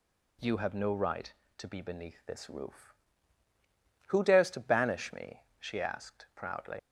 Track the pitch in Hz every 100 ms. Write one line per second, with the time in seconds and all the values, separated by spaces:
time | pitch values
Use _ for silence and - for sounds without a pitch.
0 | _ _ _ _ 120 110 101 101 104 101
1 | 92 85 - - _ - 98 95 90 87
2 | 85 - - - - 73 67 - - _
3 | _ _ _ _ _ _ _ _ _ _
4 | - 196 202 185 175 127 - 117 123 87
5 | - - - - _ _ - 104 87 -
6 | - _ - - 92 87 - - _